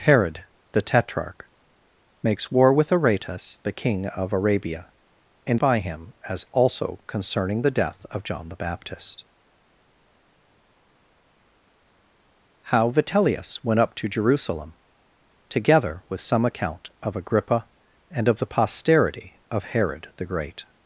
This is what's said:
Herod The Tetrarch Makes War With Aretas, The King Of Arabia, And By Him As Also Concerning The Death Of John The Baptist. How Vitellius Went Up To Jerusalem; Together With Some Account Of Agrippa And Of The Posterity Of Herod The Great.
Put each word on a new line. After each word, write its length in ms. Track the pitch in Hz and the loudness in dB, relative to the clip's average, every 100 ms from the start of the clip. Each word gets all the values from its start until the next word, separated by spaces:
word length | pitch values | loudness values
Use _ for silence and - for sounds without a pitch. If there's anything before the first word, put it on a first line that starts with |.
Herod 400 | - 135 87 78 - _ _ | 6 6 4 -4 -18 _ _
The 100 | - | -2
Tetrarch 640 | - 123 - - 82 - - _ _ _ _ _ _ _ | 2 0 2 -6 -8 -12 -20 _ _ _ _ _ _ _
Makes 260 | 113 104 - | -2 -2 0
War 240 | 127 131 | 4 6
With 180 | 139 151 | 4 2
Aretas, 680 | 180 143 101 - 90 - - | 2 2 0 -4 -8 -8 -8
The 100 | 104 | -8
King 360 | - - 98 98 | -4 -2 -2 -4
Of 260 | - 95 | -4 -2
Arabia, 580 | 98 104 101 85 80 - _ _ _ _ _ | 0 2 0 -2 -10 -12 _ _ _ _ _
And 160 | - | -2
By 240 | 117 139 117 | 0 2 2
Him 380 | 90 80 87 - - | -2 -10 -14 -18 -10
As 180 | 92 - | -8 -4
Also 540 | 131 127 - - 87 - | 2 2 0 -6 -8 -8
Concerning 540 | 107 98 110 95 107 | -6 -2 -2 -2 -2
The 100 | 139 | -2
Death 340 | 127 80 - - | 0 -4 -6 -10
Of 140 | 101 | -10
John 240 | - 78 82 | -8 -10 -10
The 80 | - | -8
Baptist. 680 | 87 87 - - - - - _ _ _ _ _ _ _ _ _ _ _ _ _ _ _ _ _ _ _ _ _ _ _ _ _ _ _ _ _ _ _ _ _ | -8 -8 -12 -12 -12 -14 -18 _ _ _ _ _ _ _ _ _ _ _ _ _ _ _ _ _ _ _ _ _ _ _ _ _ _ _ _ _ _ _ _ _
How 280 | - 120 117 | 0 2 4
Vitellius 720 | 139 - 196 170 87 - - | 2 0 0 2 0 -6 -6
Went 160 | 120 110 | 0 2
Up 160 | 110 | 2
To 140 | - 107 | 0 -6
Jerusalem; 640 | 107 107 139 - 80 78 - _ _ _ _ _ _ _ | 0 2 2 0 -6 -8 -18 _ _ _ _ _ _ _
Together 540 | 120 110 156 101 82 _ | 0 4 4 4 -8 _
With 100 | 95 | -6
Some 260 | - 117 | 0 2
Account 460 | 120 - 85 80 - _ | 2 -2 -6 -6 -18 _
Of 140 | 110 | -6
Agrippa 520 | 95 87 110 - 117 - _ _ _ _ | -6 0 0 2 -2 -2 _ _ _ _
And 160 | 147 113 | 0 2
Of 120 | 110 | 2
The 80 | - | 0
Posterity 920 | - 107 - - 160 90 - - _ _ | 2 2 2 4 4 2 -2 -18 _ _
Of 180 | 110 - | -6 -2
Herod 420 | 120 92 73 - - | 0 0 -4 -14 -12
The 80 | |
Great. 400 | 90 90 76 - - _ | -6 -4 -6 -12 -20 _